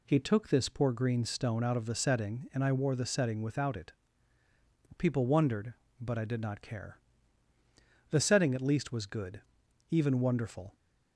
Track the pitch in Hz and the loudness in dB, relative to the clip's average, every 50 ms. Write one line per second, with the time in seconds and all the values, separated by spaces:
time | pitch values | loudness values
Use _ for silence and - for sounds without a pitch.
0 | _ - 147 135 - - 208 220 - - - 135 - - _ - 143 135 120 117 | _ 2 2 2 4 4 2 2 4 2 2 2 2 0 _ 0 0 0 2 0
1 | 127 127 123 120 117 - - - - 120 113 113 120 120 123 120 113 113 113 - | 0 0 2 0 0 -2 -4 -2 -2 -2 0 0 0 0 -2 -2 -2 -4 -4 -2
2 | - 147 131 117 107 101 110 123 160 294 - 131 135 135 135 131 135 139 131 123 | 0 0 2 0 0 -4 -6 -6 -8 -6 -4 -2 0 0 0 0 0 0 0 -2
3 | 123 - - - 127 117 110 107 110 110 - 143 143 143 127 87 80 - - _ | -4 -4 -2 -2 -2 -2 -2 -2 -4 -4 -4 -2 -4 -4 -4 -6 -10 -14 -20 _
4 | _ _ _ _ _ _ _ _ _ _ _ _ _ _ _ _ _ _ - - | _ _ _ _ _ _ _ _ _ _ _ _ _ _ _ _ _ _ -8 -2
5 | - 170 127 143 123 120 143 160 160 135 117 104 101 120 - _ _ _ _ _ | -2 0 0 0 0 2 4 4 4 2 0 -2 -8 -10 -14 _ _ _ _ _
6 | 120 113 120 113 110 107 120 113 110 107 104 - - - 123 98 92 95 - _ | -8 -6 -4 -4 -4 -4 -4 -4 -4 -6 -6 -8 -10 -12 -12 -12 -12 -14 -18 _
7 | _ _ _ _ _ _ _ _ _ _ _ _ _ _ _ - _ _ _ _ | _ _ _ _ _ _ _ _ _ _ _ _ _ _ _ -20 _ _ _ _
8 | _ _ - 147 - - 208 202 180 139 127 131 131 135 147 139 - - 127 117 | _ _ 0 2 4 6 6 6 6 4 2 0 2 2 2 2 0 -4 -6 -6
9 | 104 - - 113 98 90 101 107 _ _ _ _ _ _ _ _ _ _ 165 165 | -6 -6 -6 -8 -6 -8 -10 -14 _ _ _ _ _ _ _ _ _ _ 0 2
10 | 147 143 131 123 127 127 123 120 117 - - 92 90 95 _ _ _ _ _ _ | 2 2 2 2 2 2 2 0 -2 -6 -8 -14 -14 -14 _ _ _ _ _ _
11 | _ _ _ | _ _ _